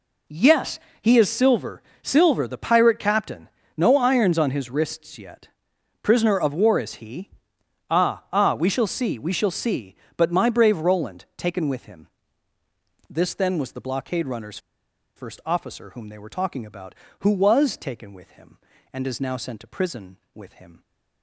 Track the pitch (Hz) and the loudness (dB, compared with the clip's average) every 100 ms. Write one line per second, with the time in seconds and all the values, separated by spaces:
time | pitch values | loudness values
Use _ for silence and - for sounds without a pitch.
0 | _ _ _ 151 240 311 147 - _ _ | _ _ _ 4 4 4 0 -12 _ _
1 | 220 247 208 - 262 226 127 95 _ _ | 4 6 4 4 4 4 -2 -12 _ _
2 | - 180 349 190 120 127 - 233 233 - | 0 4 4 4 -2 -6 2 4 4 4
3 | 202 214 - 90 78 _ _ - 160 185 | 0 -2 -4 -14 -14 _ _ 0 4 4
4 | 247 262 202 160 143 139 120 135 156 - | 4 4 2 2 0 -2 -4 -4 -4 -6
5 | - - 92 87 - _ _ _ _ _ | -16 -16 -16 -18 -20 _ _ _ _ _
6 | - 233 220 196 151 151 220 180 110 - | 2 4 4 2 0 2 2 2 -2 -10
7 | 110 135 196 - _ _ _ _ _ 170 | -12 -12 -14 -20 _ _ _ _ _ 0
8 | 165 101 _ 196 190 117 180 - 214 - | 0 -4 _ 0 0 2 0 0 -4 -2
9 | 240 120 143 190 202 - 240 165 95 _ | -4 -4 -6 -2 -2 -2 -4 -4 -6 _
10 | _ - 170 175 233 226 226 180 160 185 | _ -2 2 2 2 4 4 4 2 0
11 | 123 90 - - 180 180 151 127 - 85 | -2 -8 -20 -6 -4 -2 -4 -4 -8 -20
12 | 80 _ _ _ _ _ _ _ _ _ | -20 _ _ _ _ _ _ _ _ _
13 | _ 139 175 - 185 180 131 123 131 131 | _ -4 -4 -2 -2 -2 -4 -8 -6 -6
14 | - 175 143 120 107 - _ _ _ _ | -4 -4 -4 -6 -8 -14 _ _ _ _
15 | _ _ 120 - - 170 135 - 101 - | _ _ -14 -10 -4 -4 -4 -14 -14 -14
16 | 107 107 107 - 185 139 107 104 95 - | -14 -14 -12 -6 -6 -6 -10 -12 -16 -18
17 | - _ 202 196 196 247 285 - - 117 | -20 _ 0 4 4 4 2 -2 -10 -10
18 | 104 95 87 - 90 87 _ _ _ 131 | -14 -18 -20 -20 -20 -20 _ _ _ -6
19 | 131 120 135 127 - 110 - - 185 113 | -6 -4 -4 -4 -8 -12 -14 -6 -6 -4
20 | 95 95 _ 110 98 - 87 87 _ _ | -14 -20 _ -18 -18 -20 -20 -20 _ _
21 | _ _ | _ _